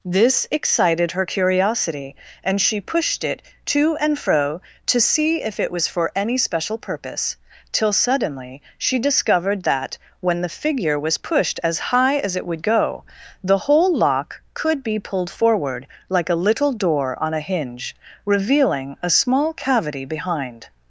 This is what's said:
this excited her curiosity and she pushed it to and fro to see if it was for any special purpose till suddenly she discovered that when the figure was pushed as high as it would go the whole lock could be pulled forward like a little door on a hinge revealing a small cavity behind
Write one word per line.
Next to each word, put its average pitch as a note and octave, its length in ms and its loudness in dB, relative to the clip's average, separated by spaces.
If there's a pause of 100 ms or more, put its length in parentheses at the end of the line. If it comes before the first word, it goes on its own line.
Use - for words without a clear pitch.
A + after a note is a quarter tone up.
this G3 460 2
excited E3+ 640 2
her F#3 160 -2
curiosity F#3 880 0 (280)
and G3 160 0
she G#3 220 0
pushed - 420 -2
it C#3+ 160 -4 (280)
to D4+ 300 2
and D4+ 200 0
fro D3+ 440 0 (260)
to B3 120 2
see D#4 440 0
if - 160 -4
it G3+ 120 -2
was E3+ 140 -2
for - 300 -2
any A3+ 240 0
special G3+ 400 -2
purpose - 560 -6 (360)
till G#3+ 220 2
suddenly C#3+ 720 -2 (160)
she - 180 -2
discovered G3+ 640 2
that C#3 380 -2 (200)
when F3 220 0
the F3 80 -2
figure G3 500 -2
was D#3 200 -2
pushed - 420 0
as E3 160 0
high C4 400 2
as F#3+ 180 -4
it F#3 120 -4
would E3 160 -4
go E3 400 0 (400)
the F#3+ 160 2
whole D#4+ 360 4
lock C#3+ 460 2 (140)
could D#4 260 0
be G#3+ 160 -2
pulled F#3 320 -4
forward D3 560 0 (240)
like F3+ 220 2
a E3+ 140 0
little C#4 260 2
door D#3 500 0
on D#3+ 140 0
a D3+ 120 -4
hinge C3 480 -4 (300)
revealing G3 800 2
a F3 60 -2
small C#4 440 2
cavity D3+ 520 -2
behind C#3 640 -6 (220)